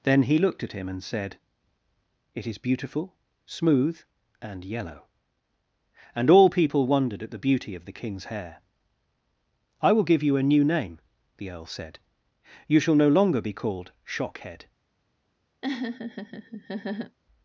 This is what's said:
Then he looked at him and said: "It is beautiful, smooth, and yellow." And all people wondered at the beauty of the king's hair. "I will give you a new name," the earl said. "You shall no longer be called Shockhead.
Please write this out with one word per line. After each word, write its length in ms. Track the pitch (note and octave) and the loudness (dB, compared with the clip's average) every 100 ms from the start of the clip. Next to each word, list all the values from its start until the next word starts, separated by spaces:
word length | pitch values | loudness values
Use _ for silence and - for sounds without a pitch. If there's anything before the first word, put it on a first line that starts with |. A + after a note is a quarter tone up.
Then 200 | - C#3 | 4 4
he 160 | A#2+ D#3 | 4 2
looked 240 | F#3 - | 2 -2
at 80 | A#2 | -8
him 180 | G2+ F#2+ | -8 -8
and 140 | F#2 | -8
said: 340 | - A2 G2 - _ _ _ _ _ _ _ _ _ | -6 -6 -6 -12 _ _ _ _ _ _ _ _ _
"It 140 | - A2 | -10 -10
is 100 | G#2+ | -8
beautiful, 560 | B2 B2+ - D3+ F#3 _ _ _ | -4 -4 -4 -8 -8 _ _ _
smooth, 560 | _ - E3 C3+ D3 E3+ _ _ _ _ | _ 0 2 4 2 -4 _ _ _ _
and 240 | A2+ F#2+ | -14 -12
yellow." 400 | F#2 A#2 F2+ - _ _ _ _ _ _ _ _ _ _ - | -8 -8 -8 -12 _ _ _ _ _ _ _ _ _ _ -12
And 120 | A#2 B2+ | -2 6
all 220 | F#3 F#3 | 8 8
people 380 | F3+ D3+ D3 B2+ | 4 0 0 2
wondered 340 | C#3 C3 G2 | 0 0 -4
at 80 | A2 | -10
the 160 | G#2 | -4
beauty 300 | B2+ C3 - | 0 0 -2
of 100 | F2+ | -12
the 80 | F2+ | -14
king's 320 | - A#2 G2 | -12 -10 -10
hair. 360 | - A2 F2 D#2+ _ _ _ _ _ _ _ _ _ _ _ _ | -10 -10 -12 -18 _ _ _ _ _ _ _ _ _ _ _ _
"I 120 | E3 | 2
will 120 | A3 | 2
give 200 | E3 D#3+ | 4 2
you 140 | D3 C3+ | 2 2
a 60 | |
new 200 | C3+ D3 | 4 4
name," 360 | C#3+ E3 F#2+ E2 _ _ _ _ | 4 0 -4 -12 _ _ _ _
the 140 | G2 | -12
earl 160 | F2 E2 | -12 -12
said. 320 | - D#2+ - _ _ _ _ _ - - | -12 -14 -16 _ _ _ _ _ -20 0
"You 120 | D3+ | 2
shall 160 | E3+ | 4
no 140 | D3+ D3 | 4 6
longer 320 | D#3+ G3+ C3 | 4 4 0
be 120 | G#2+ | -4
called 380 | G2+ A2+ F#2 F2+ _ | -6 -6 -6 -12 _
Shockhead. 640 | - - A#2+ - F#2+ E2 - _ _ _ _ _ _ _ _ _ C4+ B3 A#3+ A#3+ A3+ - G#3 - - G#3+ - G3+ G3 G3+ - _ _ _ | -12 -8 -8 -8 -16 -16 -20 _ _ _ _ _ _ _ _ _ -6 -4 -6 -8 -12 -12 -14 -16 -16 -18 -10 -8 -6 -8 -10 _ _ _